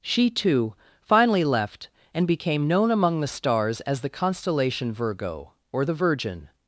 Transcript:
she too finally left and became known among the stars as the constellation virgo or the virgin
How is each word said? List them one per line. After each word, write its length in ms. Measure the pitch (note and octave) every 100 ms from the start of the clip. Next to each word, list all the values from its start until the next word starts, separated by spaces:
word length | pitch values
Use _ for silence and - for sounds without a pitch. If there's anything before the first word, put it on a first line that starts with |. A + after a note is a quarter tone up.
she 280 | - - B3
too 420 | A#3 G3 C3+ A2 - - _
finally 440 | - G#3+ A#3+ G3
left 460 | D3+ A#2+ G#2 - - _ _
and 100 | E3
became 440 | F3 E3+ E3+ D3+ D3
known 240 | F3+ A3+
among 260 | A3 F3 E3
the 80 | C#3+
stars 540 | - C#3 A2+ G#2+ A2+
as 200 | - C#3
the 80 | C3+
constellation 840 | - F3+ F#3 - D#3 C3 - B2
virgo 600 | A2 A#2 F#2+ F#2+ D#2 C#2 _ _
or 120 | B2+
the 100 | C#3
virgin 540 | D#3 F3 C#3+ G#2+ F2 D2 _